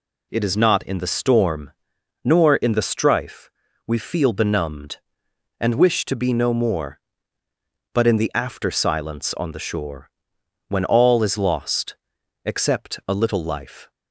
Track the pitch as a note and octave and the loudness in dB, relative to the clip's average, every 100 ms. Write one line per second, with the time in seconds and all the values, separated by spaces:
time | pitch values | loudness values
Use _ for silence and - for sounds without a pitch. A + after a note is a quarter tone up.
0 | _ _ _ A2 G2+ F#2+ A2+ G2 - F#2+ | _ _ _ -4 -2 2 2 2 0 -6
1 | F2 - - A#2 F#2 D#2 D2 _ _ _ | -4 -4 2 4 4 -2 -10 _ _ _
2 | _ _ A#2 E3+ D#3 C#3+ B2 G#2+ - - | _ _ 0 4 4 4 2 0 -2 0
3 | D3 G2+ D2 - - _ _ _ - A2+ | 0 0 -4 -18 -20 _ _ _ -4 -4
4 | - F3 C3+ G2+ G#2 G#2 D#2+ D2+ C#2+ - | -2 0 0 2 0 0 -2 -6 -12 -14
5 | _ _ _ _ _ _ A#2+ A#2 F3+ - | _ _ _ _ _ _ -2 4 2 2
6 | - B2+ B2+ A#2 A#2+ A#2 A#2+ F2+ C#2+ - | -6 -2 0 0 0 0 0 -2 -4 -10
7 | _ _ _ _ _ _ _ _ _ A#2+ | _ _ _ _ _ _ _ _ _ 2
8 | A#2 A2 A2 A2 B2 - G2 - G2 D#2 | 4 4 0 -2 -6 -4 -4 0 0 -2
9 | D2+ D2+ - - E2 D2+ - E2 D2 C#2 | -4 -8 -8 -6 -6 -6 -8 -6 -6 -10
10 | - _ _ _ _ _ _ G2 F#2 A#2 | -16 _ _ _ _ _ _ -2 4 6
11 | B2 A#2+ G#2+ G#2 G2 D2+ - - - - | 6 4 2 0 0 0 -4 -6 -8 -16
12 | _ _ _ _ G#2+ - - B2 - - | _ _ _ _ -8 -4 -2 -2 -4 -12
13 | - G2 A2 G2 D#2+ D2 C2+ - - _ | -4 -2 0 -2 -4 -6 -8 -20 -20 _
14 | _ | _